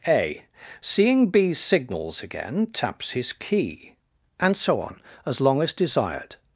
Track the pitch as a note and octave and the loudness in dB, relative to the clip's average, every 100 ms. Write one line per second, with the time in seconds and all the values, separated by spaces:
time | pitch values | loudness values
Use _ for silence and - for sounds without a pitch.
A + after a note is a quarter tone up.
0 | - C#3 D#2+ D2+ _ _ - - - - | 2 2 2 -6 _ _ -20 -12 -2 2
1 | A3 C4 A3+ G3+ F#3 D#3 - F3+ B2+ E2+ | 4 6 6 4 2 -2 0 0 0 -6
2 | D#2+ - - D#2+ F2 D#3+ A3 - G#2 - | -6 -8 -10 -10 -4 -2 -2 -2 -4 -4
3 | - B2+ B2 - - G#3 G#2+ - - _ | -6 -6 -6 -10 -2 0 0 -8 -20 _
4 | _ _ _ - F#3 G3+ - B2 E2 - | _ _ _ -2 0 0 0 0 -2 -10
5 | - - - B2+ C3+ C3+ D#3 - E3+ C#3+ | -20 -12 -6 2 2 4 0 0 0 2
6 | G2 C#2 - - _ | 0 -4 -12 -20 _